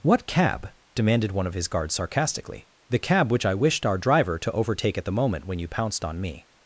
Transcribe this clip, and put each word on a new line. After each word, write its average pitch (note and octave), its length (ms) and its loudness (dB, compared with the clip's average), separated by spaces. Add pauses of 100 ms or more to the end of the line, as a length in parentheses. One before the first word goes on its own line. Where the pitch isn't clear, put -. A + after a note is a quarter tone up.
"What G3+ 220 4
cab?" - 440 0 (260)
demanded A2 360 4
one F#2+ 140 -2
of F2 80 -4
his F2+ 140 -4
guards D#2+ 260 -2
sarcastically. - 720 -4 (220)
"The A#2+ 80 0
cab E3 340 2
which A#2+ 140 2
I G2 80 2
wished C3 320 0
our G2 140 2
driver G#2 400 2
to - 120 -2
overtake G#2+ 460 0
at F2+ 80 -6
the F#2 60 -4
moment G2 340 -2
when F#2 140 -6
you E2+ 80 -6
pounced A2+ 360 -4
on E2 160 -6
me." F2+ 280 -8 (180)